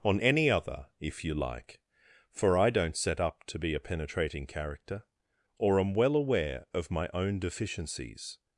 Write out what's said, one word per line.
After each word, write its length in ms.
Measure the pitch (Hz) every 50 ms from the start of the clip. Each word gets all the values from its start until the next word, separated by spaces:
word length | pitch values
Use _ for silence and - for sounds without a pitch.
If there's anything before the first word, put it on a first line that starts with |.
| -
On 160 | 107 98 98
any 300 | 110 127 143 156 156 143
other, 380 | 107 85 - - - - 69 _ _ _
if 260 | 76 78 - - -
you 100 | 80 76
like, 460 | 76 69 62 60 60 - - - _ _ _ _ _ _ _ - _ _ _
for 260 | _ - - 98 90
I 120 | 90 101 120
don't 280 | 117 107 85 80 78
set 220 | - - 90 82 -
up 240 | 87 80 - _ -
to 120 | - - 80
be 160 | 80 82 76
a 40 | 71
penetrating 680 | - - 90 80 76 - - 92 80 73 - 73 69
character, 580 | - - 78 76 73 73 - _ - 95 104 - _ _ _ _ _ _ _ _ _ _
or 220 | _ 110 101 98 95
am 140 | 95 98 98
well 220 | 107 120 135 147
aware 500 | 151 143 131 123 95 78 73 65 65 - _ -
of 160 | 87 82 -
my 200 | 87 80 82 - -
own 260 | 90 92 98 101 95
deficiencies. 1000 | 92 87 - - 110 - - - 82 73 - - 64 57 - - - - - _ _ _ _